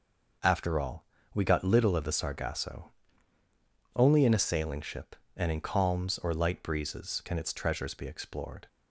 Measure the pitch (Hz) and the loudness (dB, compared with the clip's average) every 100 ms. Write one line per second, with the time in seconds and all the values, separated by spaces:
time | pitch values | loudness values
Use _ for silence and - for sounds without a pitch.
0 | _ _ _ _ 92 87 85 80 67 82 | _ _ _ _ 2 2 0 -2 -2 -8
1 | _ _ _ 104 92 90 95 113 113 85 | _ _ _ -2 4 4 6 4 4 2
2 | 78 - 76 71 62 - - - - _ | -2 -4 -4 -4 -6 -6 -8 -10 -14 _
3 | _ _ _ _ _ _ _ _ _ - | _ _ _ _ _ _ _ _ _ 4
4 | 131 151 127 110 - 80 78 71 - 69 | 6 6 6 4 2 0 -2 -4 -6 -10
5 | - - _ - 85 80 - 101 92 90 | -12 -20 _ -4 -2 0 0 2 2 0
6 | 90 - 85 80 85 - - 78 76 - | -2 -4 -2 0 0 -2 -4 -4 -4 -8
7 | 90 - - 85 - - 85 80 69 - | -8 -10 -4 -6 -4 -4 -4 -2 -6 -8
8 | 69 - - 76 69 65 - _ _ | -10 -10 -10 -8 -8 -12 -18 _ _